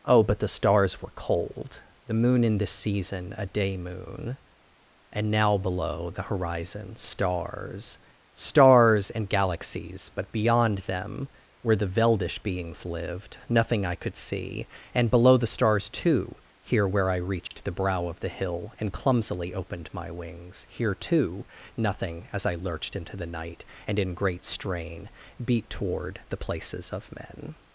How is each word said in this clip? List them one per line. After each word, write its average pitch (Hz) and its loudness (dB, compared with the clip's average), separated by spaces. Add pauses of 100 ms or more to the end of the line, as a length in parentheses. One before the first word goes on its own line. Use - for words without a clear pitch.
Oh, 123 6
but 107 0
the 107 -2
stars 101 2
were - -12
cold! - -4 (280)
The 113 -2
Moon 120 4
in 110 2
this 101 0
season 98 0
a 104 -4
day 98 -2
Moon, 90 -8 (760)
and 107 -2
now 107 2
below 87 -2
the 98 -8
horizon. 87 -4
Stars, - -4 (340)
stars 120 6
and 107 -4
galaxies, 92 0
but - -6
beyond 113 2
them, 98 -6 (320)
where 110 4
the 104 0
Veldish 101 2
beings 90 -2
lived, 85 -6 (100)
nothing 113 2
I 87 -2
could 90 -6
see, 98 2 (280)
and 120 2
below 127 8
the 120 2
stars, 107 2
too, - 0 (280)
here 104 2
where 95 2
I 92 0
reached 90 -4
the 95 -4
brow 92 0
of 85 -8
the 92 -4
hill 90 -6
and 110 -2
clumsily 101 0
opened 90 -8
my 87 -8
wings, 85 -8
here, 110 -2
too, 101 0 (320)
nothing, 92 -4
as 98 2
I 90 0
lurched 85 -6
into 92 -8
the 87 -6
night 85 -10 (240)
and 104 -2
in 92 0
great 90 -4
strain 87 -4 (360)
beat 120 0
toward 90 -6
the - -8
places 90 -2
of - -8
men. - -14 (200)